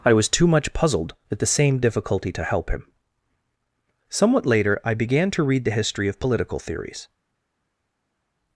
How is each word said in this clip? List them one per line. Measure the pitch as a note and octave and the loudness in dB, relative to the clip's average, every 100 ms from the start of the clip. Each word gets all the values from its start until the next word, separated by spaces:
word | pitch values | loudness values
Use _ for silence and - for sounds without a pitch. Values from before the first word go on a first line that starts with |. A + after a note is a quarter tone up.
I | B2 | 6
was | A2 G#2+ | 4 4
too | - E3+ | 2 4
much | D#3 - | 4 0
puzzled | - E3 G2 E2 - _ | -2 0 0 -4 -12 _
at | G2+ | -4
the | |
same | A2 - C#3+ C3 | -2 2 2 2
difficulty | A#2+ G#2+ - G2 F#2+ | 0 -2 -2 -4 -2
to | - | -6
help | E2 F2+ - | -4 -4 -2
him. | C#2 - _ _ _ _ _ _ _ _ _ _ _ _ | -6 -8 _ _ _ _ _ _ _ _ _ _ _ _
Somewhat | - G#3+ B3+ | 0 2 2
later | C3 A2+ G2+ G2+ | 2 2 2 0
I | A2+ | -2
began | A2 A#2 C3+ G3 | -4 0 0 0
to | F#3+ | 0
read | C#3+ C3 | 0 0
the | A#2+ | 0
history | A2 G#2 - G2+ | -2 -4 -2 -4
of | - | -2
political | C3 A2+ - D2 | -2 -2 -2 -6
theories. | - D#2 - - - _ _ _ _ _ _ _ _ _ _ _ _ _ _ | -8 -10 -10 -14 -18 _ _ _ _ _ _ _ _ _ _ _ _ _ _